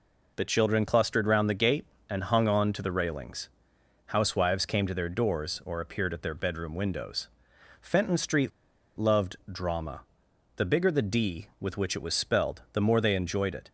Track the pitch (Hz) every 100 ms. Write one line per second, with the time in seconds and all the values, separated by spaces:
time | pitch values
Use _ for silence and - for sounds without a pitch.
0 | _ _ _ - 95 - 110 110 107 117
1 | 110 113 104 107 104 104 117 147 - _
2 | _ 98 90 113 110 104 104 101 98 90
3 | 87 73 60 - - _ _ _ _ _
4 | - 107 107 - 90 95 - 104 95 90
5 | 85 92 117 82 78 - - 85 82 -
6 | 92 82 85 80 92 82 82 82 101 78
7 | 52 - - _ _ _ - - - 180
8 | 208 170 - 151 135 _ _ _ _ -
9 | 107 107 92 - - 92 87 85 78 67
10 | - _ _ _ _ - 95 160 185 147
11 | 104 117 107 87 - _ 98 101 95 -
12 | 82 - - 107 71 - - 107 104 117
13 | 107 95 87 101 98 76 -